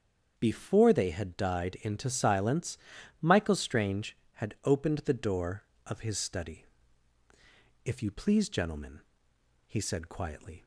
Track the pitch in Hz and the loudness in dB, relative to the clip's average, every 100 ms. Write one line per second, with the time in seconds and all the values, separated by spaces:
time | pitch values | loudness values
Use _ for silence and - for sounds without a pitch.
0 | _ _ _ _ 113 107 - 196 233 160 | _ _ _ _ -2 -2 4 8 8 6
1 | 92 78 95 - 95 90 90 - 110 104 | 2 -2 -6 -2 -2 0 -2 -4 -6 -4
2 | 127 123 117 98 104 156 - - - - | -4 0 2 4 2 0 -4 -14 -18 -20
3 | - _ 160 202 208 185 - 117 101 98 | -20 _ 4 4 4 0 0 0 0 -2
4 | 104 - _ - 107 - 139 139 160 147 | -6 -14 _ -8 -8 -4 2 2 2 -2
5 | - 120 107 92 87 101 _ _ - - | -2 -2 0 0 -2 -6 _ _ -12 -8
6 | 113 101 - 95 82 78 - _ _ _ | -6 -4 -6 -6 -8 -14 -20 _ _ _
7 | _ _ _ - - - _ _ - - | _ _ _ -20 -20 -20 _ _ -8 -6
8 | 104 - - 208 196 - 85 76 67 69 | -6 -2 2 2 2 -2 -4 -6 -10 -16
9 | _ _ _ _ _ _ _ 113 - 92 | _ _ _ _ _ _ _ -6 -4 -6
10 | 80 - 85 76 - 80 | -8 -8 -8 -8 -16 -18